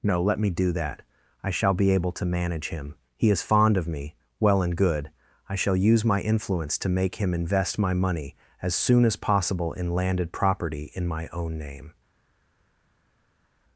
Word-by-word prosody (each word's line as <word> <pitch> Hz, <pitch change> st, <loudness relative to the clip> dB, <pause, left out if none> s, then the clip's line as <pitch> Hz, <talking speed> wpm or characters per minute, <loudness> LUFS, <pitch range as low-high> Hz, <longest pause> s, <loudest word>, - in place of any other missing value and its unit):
"No, 95 Hz, -4 st, +2 dB
let 105 Hz, +3 st, +1 dB
me 105 Hz, -1 st, +1 dB
do 90 Hz, 0 st, 0 dB
that; 80 Hz, -5 st, -5 dB, 0.4 s
I 100 Hz, -, -2 dB
shall 95 Hz, +1 st, +2 dB
be 95 Hz, +1 st, +3 dB
able 90 Hz, -2 st, +1 dB
to 90 Hz, -, -5 dB
manage 90 Hz, -2 st, -2 dB
him. 75 Hz, -1 st, -8 dB, 0.2 s
He 110 Hz, -, +3 dB
is 100 Hz, -4 st, +2 dB
fond 105 Hz, -1 st, +5 dB
of 85 Hz, -3 st, -2 dB
me, 75 Hz, -2 st, -7 dB, 0.2 s
well 100 Hz, -3 st, +4 dB
and 85 Hz, 0 st, -1 dB
good; 80 Hz, -5 st, 0 dB, 0.4 s
I 100 Hz, -, -3 dB
shall 95 Hz, 0 st, +1 dB
use 110 Hz, +4 st, +4 dB
my 100 Hz, -3 st, +3 dB
influence 100 Hz, -8 st, -1 dB
to 95 Hz, -, -2 dB
make 95 Hz, 0 st, 0 dB
him 95 Hz, -4 st, -1 dB
invest 95 Hz, +4 st, -1 dB
my 95 Hz, -3 st, +1 dB
money 90 Hz, -6 st, -2 dB, 0.3 s
as 90 Hz, 0 st, 0 dB
soon 120 Hz, -1 st, +5 dB
as 110 Hz, -2 st, +2 dB
possible 90 Hz, -4 st, 0 dB
in 90 Hz, -1 st, -4 dB
landed 90 Hz, -1 st, -1 dB
property 85 Hz, -7 st, -2 dB
in 90 Hz, -, -4 dB
my 80 Hz, -1 st, -4 dB
own 85 Hz, -2 st, -5 dB
name. 70 Hz, -3 st, -11 dB
90 Hz, 185 wpm, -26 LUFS, 85-100 Hz, 0.4 s, fond